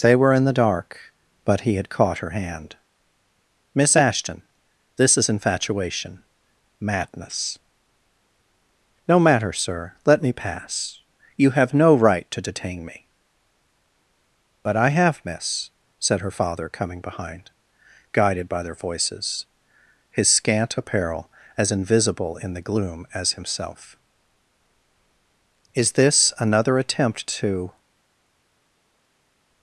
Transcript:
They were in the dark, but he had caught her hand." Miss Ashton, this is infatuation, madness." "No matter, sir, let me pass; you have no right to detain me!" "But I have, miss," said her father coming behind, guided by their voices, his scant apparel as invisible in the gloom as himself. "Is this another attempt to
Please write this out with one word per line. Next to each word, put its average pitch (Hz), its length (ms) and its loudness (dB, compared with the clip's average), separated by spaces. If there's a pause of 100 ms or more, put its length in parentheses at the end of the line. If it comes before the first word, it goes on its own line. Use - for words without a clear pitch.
They 120 140 8
were 135 180 4
in 131 120 4
the 135 80 0
dark, 110 600 -2 (320)
but 101 160 2
he 110 140 0
had 95 140 -4
caught 92 300 2
her 85 120 -10
hand." 85 460 -10 (960)
Miss 143 240 4
Ashton, - 440 0 (540)
this 131 220 4
is - 100 0
infatuation, 95 960 -4 (560)
madness." - 800 -6 (1500)
"No 175 100 8
matter, 120 320 4
sir, 85 440 -8 (100)
let 147 160 6
me 123 100 0
pass; - 680 -10 (340)
you 139 140 4
have 131 240 2
no 156 220 6
right 104 340 4
to - 100 -8
detain 90 460 -10
me!" - 240 -18 (1500)
"But 104 140 -2
I 123 140 4
have, 165 340 2
miss," - 460 -8 (280)
said 101 220 -2
her 98 100 -6
father 85 380 -6
coming 90 320 -8
behind, 87 500 -14 (600)
guided 98 340 0
by 87 160 -6
their 85 120 -10
voices, - 720 -8 (680)
his - 160 2
scant 110 480 0
apparel 82 520 -4 (280)
as 104 160 -2
invisible 95 640 0
in 95 160 -10
the 87 100 -12
gloom 90 500 -6
as 92 200 -4
himself. - 640 -12 (1800)
"Is 117 180 0
this - 460 4
another 113 400 2
attempt 127 480 -2 (120)
to 92 340 -4 (1900)